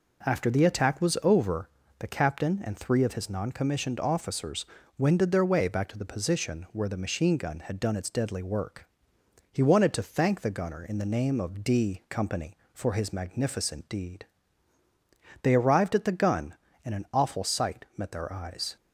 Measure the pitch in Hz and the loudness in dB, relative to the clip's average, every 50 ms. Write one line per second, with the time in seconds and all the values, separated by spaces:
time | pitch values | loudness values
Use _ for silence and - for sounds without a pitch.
0 | _ _ _ _ - 135 127 - - 123 117 139 156 180 - - 139 131 147 - | _ _ _ _ -2 -2 -2 0 0 2 4 6 4 4 4 4 2 2 2 2
1 | 175 170 - - - 170 214 185 113 95 82 82 - _ _ _ _ _ _ _ | 0 0 0 2 4 4 4 4 4 0 -2 -4 -6 _ _ _ _ _ _ _
2 | - - - - 147 139 139 - 147 156 185 196 - 110 101 - - - 127 127 | -10 -10 0 2 2 2 2 2 0 0 0 -2 -2 -6 -8 -8 0 2 4 4
3 | 131 120 - 113 101 - 98 95 98 120 - - 135 139 143 135 - 135 123 - | 4 2 0 -4 -6 -6 -4 -4 -4 -4 -4 -2 -2 -2 0 -2 -2 -4 -4 -2
4 | - 131 160 170 - - - - - 78 71 - - _ - - _ _ _ - | 0 0 0 0 -2 -4 -6 -6 -6 -6 -8 -8 -10 _ -18 -20 _ _ _ 0
5 | 135 143 175 180 190 180 185 190 185 185 185 165 98 92 - 95 98 - - 104 | 4 4 6 4 4 4 4 2 4 4 2 2 2 2 0 -2 -2 -2 -6 -10
6 | 101 - - 107 104 - 170 165 - - 85 80 87 - - 107 104 98 98 92 | -10 -8 -6 -4 0 0 0 0 0 -6 -8 -10 -10 -10 -4 -4 -2 -2 -2 -4
7 | 92 - - - 160 175 170 147 - 82 78 82 - - 98 95 - 113 110 98 | -4 -4 -2 2 2 2 2 2 0 -6 -8 -8 -8 -10 -6 -2 0 0 0 -2
8 | 87 - - 123 113 110 98 92 92 92 104 107 92 - _ - - _ _ _ | -4 -4 -2 -2 -2 -2 -4 -6 -4 -2 -2 -2 -2 -4 _ -20 -20 _ _ _
9 | _ _ _ _ _ _ _ _ _ _ _ - 135 135 175 214 202 165 - - | _ _ _ _ _ _ _ _ _ _ _ 2 6 6 6 6 6 4 2 -2
10 | 110 - - - 160 196 202 - - 113 95 - 90 82 78 78 82 - 107 104 | -6 -4 0 0 2 2 0 0 -4 -4 -4 -4 -6 -6 -8 -10 -8 -6 -4 -4
11 | 101 101 107 120 127 135 135 120 92 87 98 98 101 - 123 123 113 101 92 - | -2 0 0 0 0 0 0 0 -2 -4 -6 -6 0 2 2 4 2 0 -2 -6
12 | _ _ - 117 107 98 - 87 78 78 - _ _ _ _ - - 127 98 107 | _ _ -2 -2 -2 0 -2 -4 -6 -8 -14 _ _ _ _ -4 -2 0 0 0
13 | 104 - - 92 92 92 - 120 135 131 - 98 - - - 73 - _ - 101 | -2 -2 -4 -6 -6 -6 -2 -2 -2 -2 -2 -4 -6 -6 -6 -8 -10 _ -8 -8
14 | 92 90 90 - - _ _ _ _ _ _ _ _ _ _ _ _ _ _ _ | -6 -8 -12 -16 -20 _ _ _ _ _ _ _ _ _ _ _ _ _ _ _
15 | _ _ _ _ _ - - - - 135 127 123 120 131 139 170 202 190 - 202 | _ _ _ _ _ -20 -20 -2 2 4 4 6 6 6 4 4 4 2 0 0
16 | - 214 185 175 - 185 120 85 73 76 - _ _ _ _ _ _ 113 104 101 | 0 0 0 2 2 2 2 0 -4 -8 -14 _ _ _ _ _ _ -6 -6 -6
17 | 98 _ - 131 139 - - 104 95 - - - 123 101 - - - _ _ - | -6 _ 0 0 0 0 -2 -6 -4 -4 -2 -2 -2 -2 -4 -8 -16 _ _ -10
18 | 101 - - 85 80 - - 92 87 82 - - - - - _ _ _ | -10 -8 -6 -8 -8 -8 -8 -8 -10 -10 -10 -8 -10 -10 -10 _ _ _